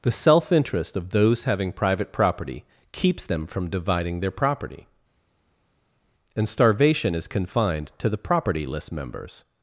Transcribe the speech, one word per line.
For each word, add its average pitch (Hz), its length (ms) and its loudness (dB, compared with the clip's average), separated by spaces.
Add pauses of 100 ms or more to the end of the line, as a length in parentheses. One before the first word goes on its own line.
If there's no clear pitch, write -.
The 127 80 2
self 160 400 4
interest 127 460 0
of 92 140 -6
those 110 320 4
having 98 280 -2
private 95 400 -2
property 85 540 -2 (260)
keeps - 360 0
them 82 180 -2
from 90 240 -6
dividing 87 500 -2
their 95 120 -2
property, - 560 -4 (1500)
and 107 120 0
starvation 117 680 2
is 82 100 -4
confined 90 720 -2
to 107 120 -2
the 104 80 -2
propertyless 78 760 -2
members. 64 520 -10 (180)